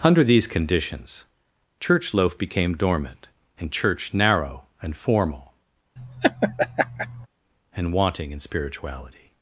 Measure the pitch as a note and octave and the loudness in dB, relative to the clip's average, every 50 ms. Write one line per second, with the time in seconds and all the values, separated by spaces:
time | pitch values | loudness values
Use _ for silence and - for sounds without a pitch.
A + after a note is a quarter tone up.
0 | - E3 F3 E3 C#3+ A2+ A#2+ A2+ G#2+ - - F2 D#2+ D2+ F2+ E2 - - D2 C#2 | 6 6 6 6 6 8 6 6 4 2 -2 -2 0 2 0 0 0 -4 -8 -12
1 | - - - - - _ _ _ _ _ _ _ _ _ _ _ - - F3 E3+ | -12 -14 -16 -16 -16 _ _ _ _ _ _ _ _ _ _ _ 0 2 2 2
2 | E3+ - - G2 F#2 F2 - - G2 F2+ - G2 F2 F2 E2+ D#2+ G2+ F#2 F2+ D#2+ | 2 0 2 4 2 2 2 -2 -8 -2 0 0 0 0 0 0 2 2 2 0
3 | C#2+ B1+ - _ - _ _ _ _ _ _ - E2+ D#2 - - - G#2 F2 - | -2 -6 -12 _ -20 _ _ _ _ _ _ -10 -8 -6 -4 0 0 0 0 -2
4 | - - - G2 G#2 G#2+ G#2 E2+ D2 C#2 C2 - - _ _ _ - E2+ D#2 - | -6 -4 0 2 4 4 4 2 0 -4 -10 -14 -18 _ _ _ -8 -8 -8 -4
5 | - - A2+ G#2+ F#2+ D#2+ C#2+ C2 - - _ _ _ _ _ _ _ _ _ - | -2 0 2 2 2 0 -4 -8 -16 -20 _ _ _ _ _ _ _ _ _ -18
6 | - - - - - - - - - - - - - - - - - - - - | -18 -18 -10 0 0 0 2 2 -2 -2 0 -4 -4 -4 -2 -4 -4 -4 -4 -12
7 | - - - - - _ _ _ _ _ _ _ _ _ _ F#2+ F2 E2+ F2 F#2 | -12 -10 -12 -18 -18 _ _ _ _ _ _ _ _ _ _ -4 -2 0 2 2
8 | G2 F#2 E2 - D#2+ C#2+ D2 D2 - - - E2 D2 C#2 - - - D2 C2+ C2+ | 2 2 0 -4 -8 -8 -8 -10 -10 -6 -6 -6 -6 -6 -8 -10 -10 -10 -10 -12
9 | C2 C2 - - _ _ _ _ | -14 -16 -20 -20 _ _ _ _